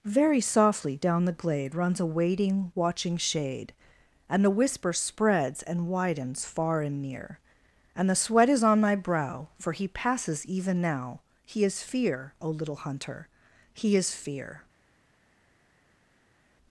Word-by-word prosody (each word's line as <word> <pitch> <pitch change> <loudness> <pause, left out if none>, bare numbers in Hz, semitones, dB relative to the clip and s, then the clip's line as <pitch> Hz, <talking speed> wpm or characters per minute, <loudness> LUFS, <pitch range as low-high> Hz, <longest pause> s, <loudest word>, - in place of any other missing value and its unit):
Very 275 +5 +4
softly 210 -10 +3
down 175 +2 +1
the 180 - +1
glade 155 -4 -3
runs 175 +2 0
a 175 - 0
waiting, 190 +3 0
watching 175 0 -1
shade, 150 -5 -2 0.6
And 185 +3 +3
the 200 - +6
whisper 230 -5 +1
spreads 170 -8 +1
and 170 +1 -4
widens 165 -8 -2
far 160 -1 -1
and 145 -1 -4
near; 130 -3 -11 0.6
And 185 +2 +1
the 185 - +3
sweat 230 +5 +6
is 275 -5 +4
on 215 -1 +6
my 205 -1 +4
brow, 160 -6 -3
for 175 -3 -4
he 195 +2 -5
passes 190 - -2
even 185 0 -2
now 135 -8 -3 0.2
He 210 -2 0
is 190 -1 -1
Fear, 140 - -3
O 160 -1 -4
Little 155 -2 -6
Hunter, 140 -2 -10 0.4
he 210 -3 +2
is 185 - +1
Fear! 140 -2 -10
175 Hz, 145 wpm, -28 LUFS, 155-200 Hz, 0.6 s, the